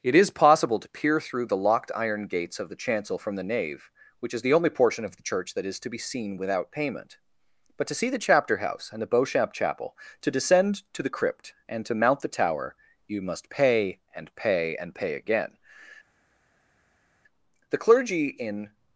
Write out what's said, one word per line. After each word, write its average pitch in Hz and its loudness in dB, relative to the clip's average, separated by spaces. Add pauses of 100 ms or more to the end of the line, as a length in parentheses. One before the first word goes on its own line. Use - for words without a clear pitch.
It 127 2
is 196 8
possible 147 6
to - -12
peer 151 0
through 123 -4
the 104 0
locked 104 2
iron 107 -2
gates 87 -6
of 92 -8
the - -12
chancel 104 -4
from 101 -6
the 95 -6
nave, 90 -6 (280)
which 120 -6
is 117 -6
the 127 2
only 165 4
portion 117 2
of 95 -10
the - -20
church - -6
that 92 -4
is 95 -6
to 117 -8
be 120 -10
seen 101 -8
without 95 -4
payment, 143 -6 (560)
but 143 -4
to 147 -6
see 240 -2
the 254 -4
chapter 143 4
house, - -6
and 110 -10
the 107 -4
Beauchamp 123 2
Chapel, - -4 (240)
to 143 -2
descend 185 2 (100)
to - -8
the 135 -2
crypt - -4 (140)
and 113 -8
to 120 -4
mount 117 4
the - -6
tower, 76 -2 (320)
you 104 -4
must 90 -8
pay 113 2 (160)
and 82 -14
pay 85 0
and 87 -12
pay 82 -4
again. 98 -4 (2250)
The 139 0
clergy 214 4
in 104 -8 (260)